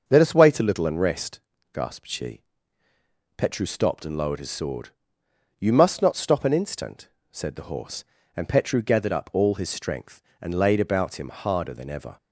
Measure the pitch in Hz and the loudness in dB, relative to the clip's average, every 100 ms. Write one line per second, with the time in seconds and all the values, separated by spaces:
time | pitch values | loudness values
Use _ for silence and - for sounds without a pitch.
0 | _ 143 165 160 156 - 107 90 80 80 | _ 6 6 8 8 8 0 2 0 2
1 | 90 78 - - _ _ _ - 62 - | 0 0 -10 -16 _ _ _ -8 -6 -8
2 | - - 60 55 _ _ _ _ _ _ | -12 -10 -8 -12 _ _ _ _ _ _
3 | _ _ _ - - - 92 - 101 - | _ _ _ -4 -4 -2 -6 0 0 0
4 | 78 76 76 71 67 - 73 62 - _ | -8 -4 -4 -4 -8 -8 -6 -8 -12 _
5 | _ _ _ _ _ _ 104 123 180 - | _ _ _ _ _ _ 2 6 4 4
6 | 185 - - 147 139 156 202 - 50 - | 0 0 0 0 2 0 -2 -8 -12 -12
7 | - _ _ - 76 69 67 69 - - | -20 _ _ -8 -8 -8 -10 -10 -10 -14
8 | - _ _ - 85 - - 127 107 110 | -16 _ _ -10 0 0 2 -2 2 0
9 | 101 85 - 92 101 104 90 - - 67 | 0 -4 -4 0 0 0 -6 -6 -6 -8
10 | - - _ _ 85 90 101 104 101 95 | -10 -20 _ _ -6 0 2 2 0 -2
11 | 90 - 67 - 107 90 71 60 67 71 | -2 -6 -12 -8 -4 -4 -6 -10 -10 -10
12 | 62 - _ | -12 -20 _